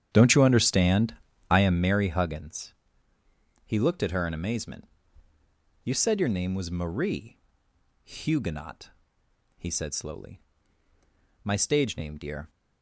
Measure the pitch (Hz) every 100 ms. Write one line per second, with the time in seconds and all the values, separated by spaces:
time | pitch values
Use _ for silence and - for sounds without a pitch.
0 | _ 104 120 143 131 120 - 95 90 98
1 | 113 - _ _ _ 92 98 87 90 101
2 | 98 85 85 78 73 - - _ _ _
3 | _ _ _ _ _ _ _ 107 135 180
4 | 92 90 85 80 90 120 - - - _
5 | _ - _ _ _ _ _ _ - 135
6 | 226 214 156 92 90 95 85 87 85 95
7 | 190 80 110 _ _ _ _ _ _ _
8 | _ - - 156 92 76 78 - - _
9 | _ _ _ _ _ _ 85 - 76 -
10 | 76 62 50 - _ _ _ _ _ _
11 | _ _ _ _ 104 101 - 147 123 -
12 | 76 76 73 73 73 _ _ _